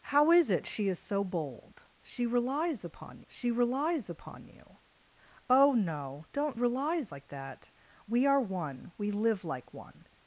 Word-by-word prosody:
"How 295 Hz, +3 st, +4 dB
is 340 Hz, -6 st, +7 dB
it 185 Hz, -, +1 dB
she 210 Hz, -2 st, -1 dB
is 185 Hz, -2 st, 0 dB
so 200 Hz, +3 st, -1 dB
bold? 160 Hz, -, -6 dB, 0.2 s
She 245 Hz, -, -3 dB
relies 255 Hz, -, 0 dB
upon 170 Hz, -, -11 dB
she 245 Hz, -, -2 dB
relies 255 Hz, -, +1 dB
upon 170 Hz, -, -10 dB
you?" -, -, -21 dB, 0.7 s
"Oh, 275 Hz, +2 st, +7 dB
no, 150 Hz, -, -2 dB
don't 290 Hz, -2 st, -1 dB
relies 260 Hz, -, 0 dB
like 140 Hz, 0 st, -11 dB
that... 135 Hz, -1 st, -10 dB, 0.3 s
We 240 Hz, +5 st, +2 dB
are 275 Hz, 0 st, +5 dB
one, 175 Hz, -, -5 dB
we 205 Hz, 0 st, -1 dB
live 210 Hz, -3 st, 0 dB
like 130 Hz, -6 st, -6 dB
one." -, -, -15 dB
230 Hz, 160 wpm, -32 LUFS, 170-275 Hz, 0.7 s, is